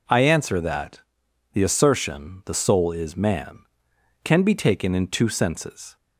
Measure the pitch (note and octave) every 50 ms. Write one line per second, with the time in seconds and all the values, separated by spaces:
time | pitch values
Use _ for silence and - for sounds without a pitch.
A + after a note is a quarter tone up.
0 | _ - B2 A#2+ C3 D3 E3 D#3 - - G2 F2+ E2 E2 D2 C#2+ C#2+ - - -
1 | _ _ _ _ _ _ _ _ _ _ _ G2+ F#2+ - - - D3 D3 B2+ -
2 | - - D2 C#2+ C#2+ F2 F#2+ F#2+ _ - G2+ - - - G#2 F#2 E2+ E2+ E2+ E2+
3 | E2 D#2 D2 F2 G2 G#2+ G2 D2+ C#2 - - - _ _ _ _ _ _ _ _
4 | _ _ _ _ _ - D#3 F3 F#3+ G#3 G#3 - - - G2+ - - F#2 F2+ F#2
5 | F#2 F2+ - - A#2+ G#2+ - - A#2 F2 D#2 - - - - - - - - _
6 | _ _ _